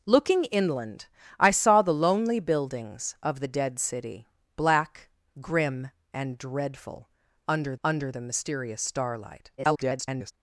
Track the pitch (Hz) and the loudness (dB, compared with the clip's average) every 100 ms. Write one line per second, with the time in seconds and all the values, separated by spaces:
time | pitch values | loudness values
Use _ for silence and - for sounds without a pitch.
0 | - 262 - 370 330 202 185 131 110 104 | 6 4 6 0 2 0 0 -2 -6 -12
1 | - _ - - 196 190 233 214 185 151 | -18 _ -20 4 4 6 6 8 6 2
2 | 170 202 226 233 165 151 135 127 110 107 | 2 2 0 -2 0 0 0 -8 -10 -10
3 | - - 151 135 135 139 135 123 - 123 | -10 -6 -6 -4 -4 -2 -2 -2 -4 -4
4 | 117 98 - _ _ - 156 156 156 - | -8 -12 -16 _ _ 0 4 4 2 -12
5 | - _ _ - 131 165 147 131 131 _ | -20 _ _ -18 -2 0 0 -2 -10 _
6 | _ 135 135 123 131 139 143 135 - - | _ -8 -8 -8 -6 -4 -4 -6 -14 -14
7 | - _ _ _ - 156 139 131 156 156 | -18 _ _ _ -2 -2 -2 -2 -2 -2
8 | 139 123 120 - - 139 120 107 - - | -4 -6 -6 -6 -4 -6 -6 -6 -6 -4
9 | 123 117 101 - - - 135 147 131 131 | -4 -4 -10 -18 -20 -2 -2 0 -2 -2
10 | - 131 101 _ | -4 -6 -8 _